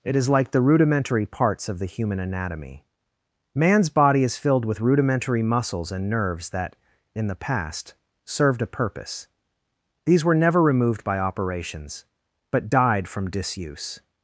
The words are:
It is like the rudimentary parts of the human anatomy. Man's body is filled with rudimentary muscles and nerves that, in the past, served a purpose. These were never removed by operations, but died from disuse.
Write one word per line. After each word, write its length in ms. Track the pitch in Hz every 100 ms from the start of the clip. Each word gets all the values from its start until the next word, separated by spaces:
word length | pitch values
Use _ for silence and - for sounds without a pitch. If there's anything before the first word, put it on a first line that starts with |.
It 120 | -
is 140 | 135 127
like 220 | 139 131
the 100 | 131
rudimentary 640 | 127 160 156 147 131 117 104
parts 420 | - 117 95 -
of 80 | 92
the 80 |
human 340 | 95 - 107 98
anatomy. 640 | 92 92 92 80 69 67 _ _ _ _ _ _ _
Man's 360 | 135 165 208 165
body 340 | 160 143 139
is 140 | 127 -
filled 280 | 147 131
with 160 | 110 107
rudimentary 640 | 117 143 139 131 - 120
muscles 500 | 113 120 113 90 85
and 180 | 95 98
nerves 400 | 113 98 87 87
that, 260 | 95 85 _ _ _ _
in 140 | 110 107
the 60 |
past, 600 | 92 - 120 78 - - _ _ _
served 380 | - - 143 120
a 60 | 113
purpose. 600 | - 110 - - - - _ _ _ _ _ _ _
These 200 | - 175
were 100 | 165
never 260 | 160 165 175
removed 420 | 160 131 120 107
by 160 | - 98
operations, 880 | 95 101 92 90 82 80 73 - _ _ _ _ _
but 200 | 131 110
died 380 | 131 123 104 90
from 240 | - 95
disuse. 720 | 98 - - 80 73 - - _ _